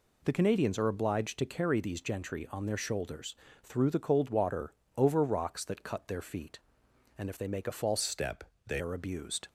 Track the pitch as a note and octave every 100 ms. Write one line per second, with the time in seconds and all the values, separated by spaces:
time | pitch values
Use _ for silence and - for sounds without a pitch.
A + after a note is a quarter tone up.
0 | _ _ - C#3 F#3+ A3 B2 F#2+ A2 G#2
1 | A2 G#2+ A2 - C3 - F3 B2 G2 F2
2 | - G2 F#2 E2+ - G2 G2+ G#2 - G#2
3 | F2 D2+ - - - - - B2+ C3+ D#3
4 | - C#3+ C3+ A2 G2 E2 D2+ _ _ -
5 | C#3 D#3+ C#3+ F#2+ E2+ - - G2 - G#2
6 | - F2+ - F#2+ D2 - _ _ _ _
7 | _ - G2+ - G2 G2+ A#2 - A2+ G#2+
8 | - - C#2 - - _ - C#2+ E2+ F2+
9 | F#2+ F2 C#2+ - -